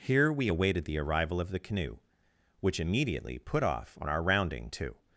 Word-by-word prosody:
Here 145 +4 +5
we 135 -6 +1
awaited 95 -1 +2
the 75 - -4
arrival 80 +3 +1
of 90 +3 -5
the 95 - -2
canoe, 95 -1 -4 0.6
which 95 -2 +1
immediately 85 - 0
put - - -1
off - - -2
on 75 - -5
our 75 +2 +1
rounding 85 -9 +2
to. - - -6
90 Hz, 185 wpm, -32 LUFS, 80-100 Hz, 0.6 s, Here